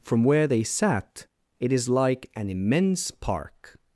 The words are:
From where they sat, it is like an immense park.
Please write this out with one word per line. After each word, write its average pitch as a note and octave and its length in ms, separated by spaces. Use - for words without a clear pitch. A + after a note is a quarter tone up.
From A#2 220
where D3+ 240
they A#2 160
sat, - 640
it B2 120
is B2 160
like B2+ 480
an G#2 140
immense C#3+ 600
park. - 680